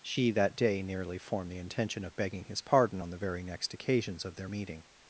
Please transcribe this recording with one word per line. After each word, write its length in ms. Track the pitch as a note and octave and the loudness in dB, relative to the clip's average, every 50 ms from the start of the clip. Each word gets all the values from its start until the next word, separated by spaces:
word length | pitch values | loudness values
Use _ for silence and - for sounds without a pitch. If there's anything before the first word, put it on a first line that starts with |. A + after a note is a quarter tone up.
She 300 | - - - - B2+ A#2 | -6 -2 0 4 4 4
that 260 | G#2 G#2+ G2 G2 - | 6 6 4 4 4
day 240 | - B2+ A2+ G2 F#2+ | 4 2 4 4 2
nearly 360 | F#2+ F#2+ F#2+ F#2 F#2 F2 F2+ | -2 -4 -4 -4 -4 -4 -6
formed 340 | F#2 - - A2+ G2 F#2 F2 | -8 -4 -4 -4 -4 -2 -4
the 60 | F2+ | -6
intention 460 | F2+ F2+ F2 - - A2+ G#2 - G#2+ F#2+ | -8 -8 -4 -2 -2 0 0 -2 -4 -6
of 120 | F2+ - | -6 -2
begging 300 | - G2+ F#2+ G#2 F#2 - | -2 -2 -2 -2 -6 -8
his 160 | - G#2 - | -8 -8 -10
pardon 400 | - - - C3+ B2 G2+ G2 F#2+ | 0 6 6 8 8 6 2 -4
on 120 | F2 F2 | -6 -6
the 80 | F2+ F2+ | -6 -4
very 240 | G2+ F#2+ F2 F2+ | -2 -2 -2 -4
next 320 | F2+ F2+ F2 - - - - | -4 -6 -6 -6 -6 -8 -6
occasions 500 | - - - C3 A#2+ G#2+ - F2+ D#2+ - | -4 0 2 2 2 2 -2 -8 -8 -8
of 120 | F#2+ E2+ | -10 -8
their 120 | - F#2+ | -8 -10
meeting. 380 | G2 G2+ G2+ G2+ F2 E2 D#2+ D2+ - - - - | -8 -6 -6 -6 -8 -10 -14 -14 -20 -20 -20 -20